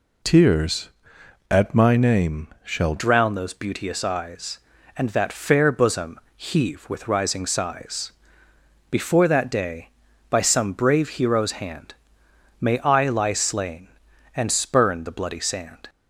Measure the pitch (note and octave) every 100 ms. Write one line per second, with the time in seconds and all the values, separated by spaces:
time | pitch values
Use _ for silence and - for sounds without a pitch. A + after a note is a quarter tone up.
0 | _ _ - E3 D#3+ D#2 D#2+ - - _
1 | _ - - _ _ F#2+ G2+ A#2 A#2 A#2+
2 | B2 A2 E2+ D2+ D2+ - - - E2+ D2+
3 | A#2 A#2 A2 G2 F#2 - G#2 F#2+ F#2+ -
4 | G2+ F2+ E2+ F2 - - _ _ _ -
5 | B2+ G#2+ G2+ - - C#3+ D3+ C3 A#2+ G2
6 | E2 E2 _ _ - E3+ G#2+ D2 - F#2+
7 | - G2+ F#2+ G2 F#2 - F2+ E2 - -
8 | - _ _ _ _ _ _ _ _ -
9 | - E3+ F3 D3 B2 A2 F2+ E2 - _
10 | _ _ _ A#2 - B2+ G#2 F2+ B2 D3+
11 | D3+ - A#2+ A2+ G#2+ - F#2+ D2+ - -
12 | _ _ _ _ _ _ A#2+ A#2+ D3 C3+
13 | C#3 A2+ G#2+ G2+ - G#2+ F#2 E2 F#2 _
14 | _ _ _ - A2 - - C3 A2 E2+
15 | E2 E2 F2+ F2 - G2 E2 D#2+ - _